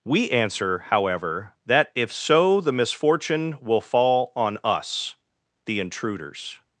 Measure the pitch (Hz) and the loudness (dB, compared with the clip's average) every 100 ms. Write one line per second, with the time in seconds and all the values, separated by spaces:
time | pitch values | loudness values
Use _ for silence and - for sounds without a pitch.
0 | - 165 247 120 110 - 95 90 - 107 | 0 0 2 2 0 -2 -2 -2 0 0
1 | 95 90 85 85 101 _ - 135 151 127 | 2 -2 -4 -6 -10 _ 0 2 2 -2
2 | 117 - - 160 185 196 156 127 117 - | -4 -4 2 4 6 2 2 0 -2 0
3 | 151 160 - 156 160 143 120 110 - 123 | 0 0 0 -4 -4 -8 0 0 2 2
4 | 127 127 123 123 107 104 113 85 - - | 4 2 0 -2 -4 -2 0 0 -2 -8
5 | - - _ _ _ _ - 104 92 - | -8 -12 _ _ _ _ -6 -4 -6 -6
6 | 113 98 73 - - - _ _ | -6 -6 -10 -14 -16 -18 _ _